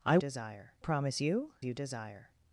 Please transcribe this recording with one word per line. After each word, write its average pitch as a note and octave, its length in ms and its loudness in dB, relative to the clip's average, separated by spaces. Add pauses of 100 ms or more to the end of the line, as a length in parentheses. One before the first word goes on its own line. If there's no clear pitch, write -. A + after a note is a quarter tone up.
I D3 120 8
desire A#2 600 -2
promise C#3+ 420 0
you, G#3 320 0 (120)
you B2 80 -2
desire. A#2 580 -8 (220)